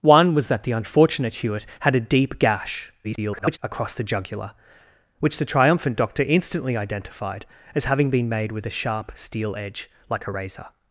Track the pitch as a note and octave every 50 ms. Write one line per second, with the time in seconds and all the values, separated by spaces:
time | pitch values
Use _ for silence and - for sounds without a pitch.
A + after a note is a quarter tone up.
0 | - D3+ D3 D#3 F3 F3+ D#3+ D3 B2+ - C3 G#2+ - B2+ A#2 A2+ G#2+ - - D3
1 | D#3+ D#3+ - - C3 A#2 - - - A2+ G#2 G#2+ - - - - - C#3+ C3 B2+
2 | A2+ - - C3 C3+ C3 - - - A2+ G#2+ F#2+ - - - - - - _ _
3 | _ G#2 A2 - G#2+ G#2 G2+ - - - - - - G#2+ - - A#2 - - -
4 | A#2 G2+ A2+ G2 F#2 - G2+ G#2 G2+ G2+ - _ _ _ - - _ _ _ _
5 | _ _ _ _ - D3 - - D3 - - C#3 C3 C#3+ F3 E3+ - C3+ A2+ -
6 | A#2 G#2 - - C#3 B2+ D#3 F3+ - - - E3 B2 C3 A#2+ A2 G#2 G2+ G#2+ G2+
7 | F#2+ - - - G#2+ G2 F#2+ G2+ - - - - - - - D3 - C3 C3+ C#3
8 | D3 C3+ C3 B2 A#2+ A#2 A2+ A2 A2 G#2+ A2 G#2+ G#2 G#2+ - - - B2 A2 G#2+
9 | G#2 - - - - - - A2 G#2+ G#2+ F#2+ G#2 G#2 G2+ F#2+ - - _ _ _
10 | _ _ A#2 G2+ - - F#2+ F#2+ G2 F#2+ - - - - _ _ _ _